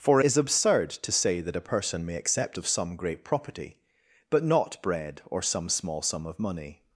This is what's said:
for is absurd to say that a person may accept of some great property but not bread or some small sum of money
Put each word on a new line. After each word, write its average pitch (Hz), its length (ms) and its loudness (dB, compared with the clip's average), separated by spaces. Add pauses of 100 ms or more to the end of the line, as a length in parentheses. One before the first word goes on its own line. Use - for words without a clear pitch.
for 139 220 6
is 139 140 6
absurd 139 540 4
to - 200 -8
say 90 300 2
that 85 160 -6
a 85 60 -4
person 95 420 -2
may 85 120 -6
accept - 420 -4
of 85 80 -8
some 87 300 -2
great 82 280 -6
property - 540 -6 (520)
but 151 120 4
not 156 400 2
bread 80 440 -2
or - 180 -4
some 85 240 -2
small 78 340 -4
sum 80 240 -4
of 82 140 -10
money 85 420 -6 (140)